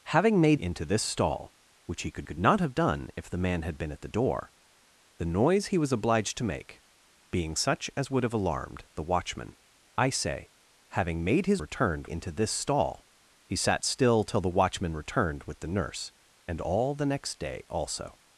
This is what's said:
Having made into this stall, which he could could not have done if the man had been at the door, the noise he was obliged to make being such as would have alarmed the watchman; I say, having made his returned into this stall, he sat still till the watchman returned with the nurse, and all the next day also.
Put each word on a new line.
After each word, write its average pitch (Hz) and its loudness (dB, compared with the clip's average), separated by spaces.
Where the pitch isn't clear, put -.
Having 190 6
made 156 8
into 87 -2
this 95 2
stall, - -2
which - -6
he - -6
could 73 -10
could 76 -10
not 151 4
have 143 -2
done 78 0
if - -12
the - -6
man 90 0
had 80 -6
been 80 -4
at 69 -10
the 69 -12
door, 101 -2
the 87 -4
noise 127 2
he 185 0
was 143 2
obliged 113 0
to 123 -2
make - -6
being 80 0
such - 0
as 139 -4
would 127 2
have 113 -2
alarmed 87 -2
the 80 -6
watchman; 85 -2
I 127 4
say, - -4
having 82 -2
made 127 2
his 190 2
returned 78 -2
into 85 -6
this 104 -2
stall, 117 -2
he 98 -4
sat - 0
still 117 4
till 107 0
the 90 0
watchman 90 2
returned 76 -2
with - -12
the 76 -8
nurse, 87 -4
and 80 -4
all 120 0
the 147 -2
next - -4
day 67 -6
also. - -6